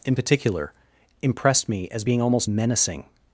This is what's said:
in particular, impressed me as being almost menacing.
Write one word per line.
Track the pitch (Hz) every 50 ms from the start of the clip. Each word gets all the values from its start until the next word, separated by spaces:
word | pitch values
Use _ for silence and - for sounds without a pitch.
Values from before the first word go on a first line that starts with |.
| -
in | 139 131
particular, | 127 120 - 147 135 - 117 92 82 73 - _ _ _ _ _ _ _ _ _ _
impressed | - 135 113 - - 139 131 - - -
me | 110 95 90 -
as | - 113
being | 104 120 120 120
almost | 120 123 123 120 -
menacing. | 110 104 107 113 117 120 - - 98 82 69 - - _ _ _ _